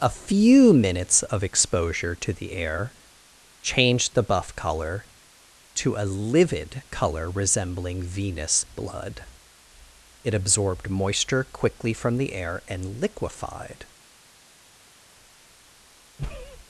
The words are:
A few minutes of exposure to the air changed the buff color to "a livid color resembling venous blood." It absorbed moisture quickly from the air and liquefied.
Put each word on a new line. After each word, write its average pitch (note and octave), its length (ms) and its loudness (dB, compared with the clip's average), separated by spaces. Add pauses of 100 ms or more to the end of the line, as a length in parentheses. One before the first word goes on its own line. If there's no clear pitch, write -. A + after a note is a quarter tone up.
A B2+ 60 2
few A#3 640 8
minutes F#2 480 4
of G2 220 -2
exposure E2+ 720 0
to - 180 -6
the F#2 200 -8
air F2 420 -4 (640)
changed B2 540 2
the A#2+ 80 4
buff F#2+ 320 -2
color D#2+ 500 -6 (720)
to - 200 -2
"a G#2 100 -2
livid G#2 840 0
color D#2 400 -4
resembling F#2 720 -2
venous F2+ 640 -4
blood." - 600 -10 (1000)
It A2+ 100 -2
absorbed G2 560 0
moisture G2 540 0
quickly - 500 -2
from A#2+ 240 -2
the C3+ 160 -4
air F2+ 340 -6
and F#2+ 320 -8
liquefied. - 840 -8 (2750)